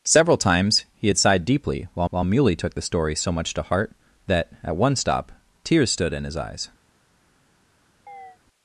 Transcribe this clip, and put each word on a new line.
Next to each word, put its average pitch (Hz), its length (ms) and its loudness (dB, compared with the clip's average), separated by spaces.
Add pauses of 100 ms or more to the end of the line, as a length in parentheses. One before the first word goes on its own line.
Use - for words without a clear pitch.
Several 160 320 4
times 95 480 2 (120)
he 107 120 0
had 98 100 2
sighed 98 260 4
deeply, 80 480 -2
while 87 160 -2
while 90 160 -2
Muley 101 320 2
took 85 200 -6
the 87 60 -6
story 78 360 -2
so - 160 -4
much 82 200 -4
to 78 100 -6
heart, - 300 -2 (340)
that, 85 220 0 (140)
at 82 140 -6
one 127 180 2
stop, - 380 -4 (320)
tears 160 260 2
stood 82 220 -2
in 71 120 -8
his 73 120 -8
eyes. 55 320 -10 (2000)